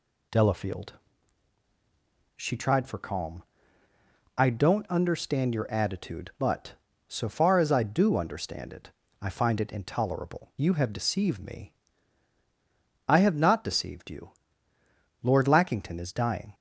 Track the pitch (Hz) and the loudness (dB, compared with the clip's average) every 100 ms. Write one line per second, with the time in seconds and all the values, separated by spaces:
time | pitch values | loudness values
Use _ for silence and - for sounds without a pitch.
0 | _ _ _ 117 107 95 95 - 95 - | _ _ _ 4 4 2 -6 -8 -12 -18
1 | _ _ _ _ _ _ _ _ _ _ | _ _ _ _ _ _ _ _ _ _
2 | _ _ _ - - 117 - 135 127 104 | _ _ _ -12 -8 -4 0 0 0 -10
3 | - 98 80 85 - _ _ _ _ _ | -6 -6 -6 -10 -16 _ _ _ _ _
4 | _ _ _ - 131 117 143 208 - 175 | _ _ _ 2 2 4 4 4 0 0
5 | 175 165 - 139 127 110 107 110 104 98 | 0 -2 -2 0 0 -2 -2 0 0 -2
6 | - 82 82 _ 131 - - - _ _ | -8 -10 -10 _ -2 -2 -8 -20 _ _
7 | _ - 110 - 170 190 151 135 107 110 | _ -6 -6 2 4 4 4 2 2 2
8 | 214 120 80 73 - - 64 - - _ | 2 2 -2 -8 -10 -10 -10 -12 -18 _
9 | _ _ 98 - 120 107 107 101 92 - | _ _ -8 0 0 0 -4 -6 -6 -4
10 | 104 82 - - - - 156 165 123 98 | -2 -4 -8 -12 -14 -2 0 2 -2 -2
11 | - - 202 117 110 - - _ _ _ | -4 -2 -2 -2 -10 -14 -16 _ _ _
12 | _ _ _ _ _ _ _ _ _ _ | _ _ _ _ _ _ _ _ _ _
13 | - 156 202 151 160 220 98 - 90 85 | 2 4 4 4 2 2 0 -4 -6 -12
14 | - 78 - _ _ _ _ _ _ _ | -12 -14 -14 _ _ _ _ _ _ _
15 | _ _ 120 135 135 156 185 107 - 87 | _ _ 2 4 6 4 4 -4 -6 -8
16 | 87 - 120 92 107 - | -6 -2 -2 -2 -8 -18